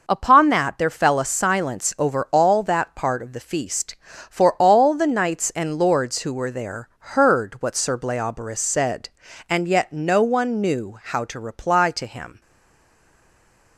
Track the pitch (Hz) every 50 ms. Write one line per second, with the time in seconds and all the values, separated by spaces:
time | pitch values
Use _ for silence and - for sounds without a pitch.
0 | _ - 196 - - - 254 285 311 302 247 175 139 135 - - 165 160 - -
1 | 170 147 143 139 131 - - - 196 185 190 196 175 135 120 92 - - - -
2 | 147 143 135 135 - _ - 156 165 180 202 214 208 190 170 170 - - _ -
3 | - 135 127 123 123 123 127 - - - - 160 117 90 - - - - - _
4 | _ - - - - - - - 185 180 - _ 180 185 202 226 262 294 311 294
5 | 330 302 247 214 185 170 165 - - - - 165 165 156 151 151 175 180 175 143
6 | 127 123 - - - 151 127 127 127 127 123 127 117 101 98 113 117 _ _ _
7 | - - - 269 277 262 180 127 110 98 - 127 - 120 - - - - 131 123
8 | 127 127 123 120 113 113 113 - 117 113 110 - - - - 151 139 123 101 -
9 | - - _ _ _ - - - - _ 170 175 175 170 185 180 - - 156 151
10 | 156 170 180 202 226 233 247 247 247 247 233 214 202 185 151 123 110 95 110 110
11 | - - - 120 120 - - 127 110 113 - - - 170 175 180 180 170 156 -
12 | 135 113 - 117 69 58 - - _ _ _ _ _ _ _ _ _ _ _ _
13 | _ _ _ _ _ _ _ _ _ _ _ _ _ _ _